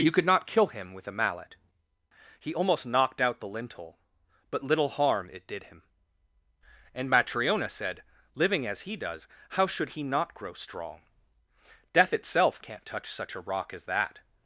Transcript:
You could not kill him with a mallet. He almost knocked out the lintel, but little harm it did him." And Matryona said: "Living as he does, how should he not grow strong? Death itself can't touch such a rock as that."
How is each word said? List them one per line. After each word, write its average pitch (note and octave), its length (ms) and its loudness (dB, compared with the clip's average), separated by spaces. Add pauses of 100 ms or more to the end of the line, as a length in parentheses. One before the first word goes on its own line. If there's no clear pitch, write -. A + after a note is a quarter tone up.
You D#3+ 100 6
could E3 140 4
not F#3 220 4
kill A3 200 4
him F#2 260 -10
with F#2+ 140 -12
a G2+ 40 -8
mallet. F#2+ 460 -4 (800)
He D#3 160 -8
almost F3+ 320 0
knocked B2+ 340 2
out B2 180 0
the G#2+ 80 -8
lintel, G2 520 -10 (500)
but C#3 140 -4
little D3 260 2
harm A2 400 2
it - 160 -16
did G2+ 200 -10
him." - 180 -20 (1080)
And C3 140 -6
Matryona B2+ 640 2
said: F#2 340 -6 (300)
"Living D#3+ 320 2
as G2+ 160 -6
he G#3+ 140 -8
does, E2+ 320 -8 (240)
how F#3+ 160 2
should D#3+ 220 -4
he - 120 -10
not C#3+ 320 -2
grow F#2 200 -10
strong? E2+ 500 -10 (920)
Death F3+ 200 4
itself - 480 2
can't - 240 -14
touch - 260 -8
such - 240 -8
a G2 60 -8
rock F#2+ 320 -4
as F2+ 120 -12
that." F#2 360 -2 (240)